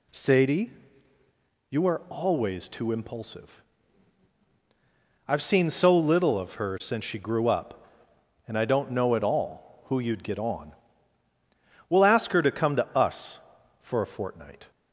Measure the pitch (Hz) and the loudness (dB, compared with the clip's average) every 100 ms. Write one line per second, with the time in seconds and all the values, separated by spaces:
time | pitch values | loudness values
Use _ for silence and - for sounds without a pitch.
0 | _ - - 131 135 151 233 - - _ | _ -6 4 4 4 0 -4 -10 -20 _
1 | _ _ _ _ _ _ _ 139 180 165 | _ _ _ _ _ _ _ -2 0 -2
2 | - 139 180 160 107 90 - - 113 113 | -8 -4 -2 0 0 -4 -10 -6 -4 -4
3 | 107 117 107 - - - _ _ _ _ | -6 -12 -12 -14 -18 -20 _ _ _ _
4 | _ _ _ _ _ _ _ _ _ _ | _ _ _ _ _ _ _ _ _ _
5 | _ _ - 143 - 196 165 - 180 180 | _ _ -4 -4 2 2 2 4 6 6
6 | 156 170 175 104 92 - 101 95 - 113 | 4 4 2 0 -4 -6 -6 -6 -6 -8
7 | - 107 98 113 117 92 - - - _ | -6 -10 -4 0 2 0 -2 -20 -20 _
8 | _ _ _ _ - 110 113 135 107 123 | _ _ _ _ -6 -4 0 0 0 -2
9 | 123 113 101 147 82 78 - - - 131 | 2 2 0 0 -4 -10 -20 -20 -4 -4
10 | 117 110 107 98 117 92 76 - _ _ | -2 -6 -6 -6 -6 -8 -12 -20 _ _
11 | _ _ _ _ _ _ _ _ _ 180 | _ _ _ _ _ _ _ _ _ 6
12 | 196 220 - 180 143 - 151 135 107 135 | 6 6 2 2 2 0 0 0 -2 0
13 | 101 - - - _ _ _ _ - 120 | 0 -2 -12 -14 _ _ _ _ -6 -4
14 | 98 - 95 85 82 - - _ _ | -4 -6 -10 -10 -20 -20 -20 _ _